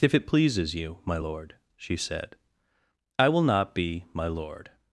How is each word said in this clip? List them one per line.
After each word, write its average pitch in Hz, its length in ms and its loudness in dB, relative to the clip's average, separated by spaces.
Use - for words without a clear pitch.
"If 147 140 2
it 131 100 0
pleases 120 480 0
you, 82 320 -8
my 85 140 -2
lord," 78 400 -8
she - 220 -6
said. - 400 -8
"I 131 80 6
will 165 160 4
not 101 320 2
be 87 380 -2
'my 82 160 -4
lord.' 78 420 -8